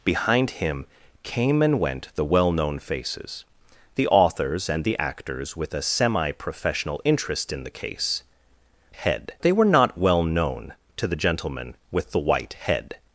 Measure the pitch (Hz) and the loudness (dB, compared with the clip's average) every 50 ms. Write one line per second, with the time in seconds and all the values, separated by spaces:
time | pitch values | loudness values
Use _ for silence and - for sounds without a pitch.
0 | _ 101 80 - - 113 113 123 131 120 - - - 80 71 69 67 _ _ _ | _ 0 0 0 2 2 2 2 2 0 -2 -4 -4 -2 -2 -4 -8 _ _ _
1 | - - _ - - - - 120 120 135 147 151 151 151 147 113 85 69 65 65 | -20 -20 _ -16 -14 -8 -4 0 2 2 4 4 4 4 4 2 0 -2 -2 -6
2 | - - _ - 76 73 87 90 90 90 85 80 78 73 73 71 - - 78 65 | -10 -8 _ -4 0 4 4 4 6 4 4 2 0 0 -2 -4 -4 -6 -6 -6
3 | 62 - - - - - - - - _ _ _ _ _ - - _ _ _ - | -4 -8 -10 -10 -12 -14 -14 -16 -16 _ _ _ _ _ -20 -20 _ _ _ -2
4 | 135 - - 101 92 87 - - - 67 76 92 - - 76 82 78 110 110 - | 2 6 6 6 6 6 2 -2 -2 -2 -2 -4 -2 -2 -2 0 0 -2 -2 -2
5 | - 69 - - - - 65 64 69 - - 80 80 - - 73 69 - - - | -4 -4 -6 -8 -10 -10 -8 -8 -8 -8 -6 -8 -6 -4 -4 -6 -4 -4 0 0
6 | 127 117 110 90 78 73 71 _ - - 76 - - 85 76 - - 82 73 - | 2 2 2 0 0 -2 -4 _ -8 -8 -8 -4 -4 -2 -2 -2 -4 -4 -6 -2
7 | - 151 151 139 - - 76 - - - 78 69 64 65 _ - - - - - | 0 0 0 2 0 -4 -4 -6 -4 -6 -8 -8 -8 -12 _ -10 -10 -10 -6 -6
8 | - - - - - _ _ _ _ _ _ _ _ _ _ _ _ _ - - | -6 -6 -6 -8 -8 _ _ _ _ _ _ _ _ _ _ _ _ _ -18 -4
9 | - - 76 57 - - - _ - 170 185 220 220 208 175 139 123 - - 87 | -2 -2 -2 -2 -6 -14 -14 _ 0 2 4 4 4 6 6 6 4 4 2 2
10 | 92 92 87 85 82 82 80 85 82 71 64 60 57 - - _ _ _ _ - | 4 4 4 4 4 2 2 2 0 0 -2 -6 -10 -14 -16 _ _ _ _ -6
11 | - 90 82 78 - 87 82 80 - 78 67 64 62 62 - _ _ _ - 82 | -4 -2 -2 0 0 0 0 0 -4 -6 -6 -6 -10 -12 -14 _ _ _ -4 -4
12 | - - - 82 73 73 71 65 62 - - - - - 82 57 55 - - - | -4 0 -2 0 2 2 2 2 0 -8 -14 -10 -2 -2 -2 -2 -2 -10 -16 -18
13 | _ _ | _ _